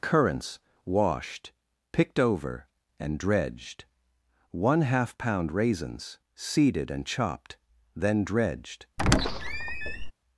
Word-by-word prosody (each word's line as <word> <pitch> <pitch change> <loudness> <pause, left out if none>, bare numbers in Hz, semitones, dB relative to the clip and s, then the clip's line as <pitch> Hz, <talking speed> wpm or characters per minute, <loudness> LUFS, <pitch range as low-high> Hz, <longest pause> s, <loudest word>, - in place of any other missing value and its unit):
currants, - - +2 0.2
washed, 95 -1 -1 0.4
picked 165 -2 +2
over, 75 - +1 0.3
and 75 -1 -4
dredged. 65 -12 -1 0.7
One 125 - +3
half 125 -4 +1
pound 95 - -1
raisins, 100 - -2 0.2
seeded 140 - +2
and 70 0 -6
chopped, - - -3 0.4
then 105 0 +2
dredged. 105 +1 -2
100 Hz, 85 wpm, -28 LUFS, 75-120 Hz, 0.7 s, One